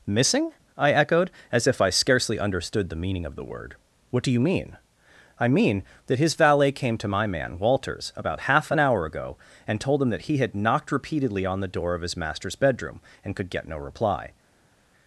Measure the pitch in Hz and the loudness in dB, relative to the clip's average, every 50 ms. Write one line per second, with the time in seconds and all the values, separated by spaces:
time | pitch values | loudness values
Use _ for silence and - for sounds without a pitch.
0 | _ - 101 113 135 - - 277 320 330 - _ _ _ _ - 139 143 117 139 | _ 0 2 2 4 4 4 2 0 -2 -6 _ _ _ _ 2 2 4 4 4
1 | 147 - 165 165 185 185 - - - _ - 117 - 139 123 - 101 95 - - | 4 4 4 2 2 0 -4 -18 -10 _ 0 2 2 2 4 4 2 2 4 2
2 | - - 127 123 - - 113 - 98 104 92 87 - - - 110 98 78 82 80 | 4 4 4 4 4 0 -2 -2 -2 -2 -2 -2 -4 -2 -2 -2 -2 -2 -4 -6
3 | 87 95 95 90 82 73 67 - 69 57 58 58 57 62 - - _ _ _ _ | -4 -4 -4 -4 -6 -8 -8 -10 -12 -10 -10 -12 -12 -14 -16 -20 _ _ _ _
4 | _ _ - 123 - 139 123 117 123 170 190 87 - - - - _ _ _ _ | _ _ -2 0 0 2 2 2 2 2 0 0 -4 -6 -14 -20 _ _ _ _
5 | _ _ - - - _ _ - 120 120 131 185 233 156 104 98 - - - - | _ _ -20 -20 -20 _ _ 0 2 2 4 4 4 2 2 0 -4 -8 -20 -20
6 | _ - 131 123 156 160 - - 165 147 147 143 143 139 143 - - 120 117 107 | _ -2 0 2 2 0 4 4 4 6 6 6 4 2 2 -2 -2 -2 -2 -2
7 | - 104 98 98 110 107 87 78 64 60 64 85 98 117 135 131 - - 69 - | -2 -2 0 0 0 -2 -2 -4 -6 -6 -6 -2 2 2 2 2 0 -6 -8 -8
8 | - - _ - - 90 78 - - - 135 151 151 - 147 156 147 135 120 98 | -10 -12 _ -6 -6 -6 -6 -2 0 2 2 2 2 2 0 2 4 4 2 2
9 | 80 80 - 73 64 64 - _ - - - - - - 107 110 - 139 147 139 | 0 -4 -6 -8 -8 -8 -12 _ -20 -20 -20 -14 -6 -4 -4 -2 0 0 0 2
10 | 139 123 104 82 - - 151 135 127 101 - 101 104 113 123 151 - - 156 131 | 2 0 0 -2 -2 -2 0 0 0 -2 -2 0 0 2 0 0 -2 -2 -4 -4
11 | - - 160 151 135 120 101 98 92 92 92 95 98 92 - 95 82 87 87 85 | -4 -4 -4 -2 -2 0 0 -2 -2 0 -2 -2 -4 -4 -4 -4 -2 -2 -2 -2
12 | 85 85 - 90 82 78 76 - - 95 - _ 135 139 123 95 85 69 - - | -4 -6 -6 -6 -6 -6 -6 -6 -8 -10 -4 _ 2 2 2 0 -6 -10 -12 -14
13 | _ - - _ _ 104 95 - 98 90 - 85 - - 80 76 71 69 - - | _ -20 -20 _ _ -8 -6 -6 -6 -6 -6 -8 -8 -8 -10 -10 -10 -12 -6 -2
14 | 113 104 90 62 55 - - _ _ _ _ _ _ _ _ _ _ _ _ _ | 0 0 0 -2 -6 -14 -18 _ _ _ _ _ _ _ _ _ _ _ _ _
15 | _ | _